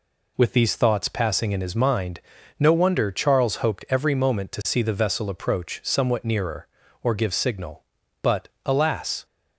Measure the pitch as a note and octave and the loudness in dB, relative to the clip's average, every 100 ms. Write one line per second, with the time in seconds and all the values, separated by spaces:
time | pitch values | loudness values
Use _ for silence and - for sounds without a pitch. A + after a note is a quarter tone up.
0 | _ _ _ - A#2+ B2+ A#2 - A#2 G#2 | _ _ _ 0 2 4 2 4 2 2
1 | - - A2+ - G#2+ G2 F#2 G#2 C3 A#2 | -2 -2 -2 0 -2 -2 -2 0 0 0
2 | F#2 E2+ _ - - _ D3 E3 F#3 E3 | -4 -8 _ -20 -20 _ 2 4 2 2
3 | G#2+ - D3 C3+ A#2+ - A#2+ G2+ - C3 | -2 0 2 4 2 0 -2 -2 -2 0
4 | D3+ C3+ C3 G#2+ G2 - - B2 A2 G2+ | 0 0 0 0 -4 -8 -2 0 0 0
5 | G#2+ - G#2 F2+ - G2 E2+ - - - | 0 0 -4 -4 -2 -2 -4 -10 -4 -2
6 | B2+ B2 A2+ G#2+ F2+ D2+ - _ _ _ | 0 -2 0 -2 -2 -6 -14 _ _ _
7 | B2 G#2+ A2 - C3 G2+ E2 D2+ _ _ | -2 0 0 0 -2 -4 -10 -12 _ _
8 | _ _ C3 G2+ - _ - C3+ D#3 A2+ | _ _ 0 0 -4 _ -2 0 0 -2
9 | - - - _ _ | -6 -10 -12 _ _